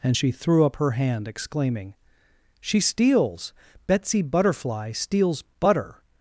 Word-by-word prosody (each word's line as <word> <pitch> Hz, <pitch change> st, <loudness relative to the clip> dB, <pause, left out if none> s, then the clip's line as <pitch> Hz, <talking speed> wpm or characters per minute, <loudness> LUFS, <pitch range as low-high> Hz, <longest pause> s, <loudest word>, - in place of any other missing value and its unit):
And 125 Hz, -2 st, +2 dB
she 135 Hz, +1 st, +2 dB
threw 155 Hz, +5 st, +3 dB
up 145 Hz, -, 0 dB
her 145 Hz, -4 st, 0 dB
hand, 120 Hz, -4 st, -2 dB
exclaiming, 115 Hz, -4 st, -5 dB, 0.7 s
"She 210 Hz, 0 st, +1 dB
steals! 240 Hz, +7 st, +2 dB, 0.3 s
Betsy 195 Hz, +2 st, +1 dB
Butterfly 135 Hz, -, -1 dB
steals 180 Hz, -, 0 dB, 0.2 s
butter! -, -, +1 dB
145 Hz, 125 wpm, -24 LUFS, 120-190 Hz, 0.7 s, threw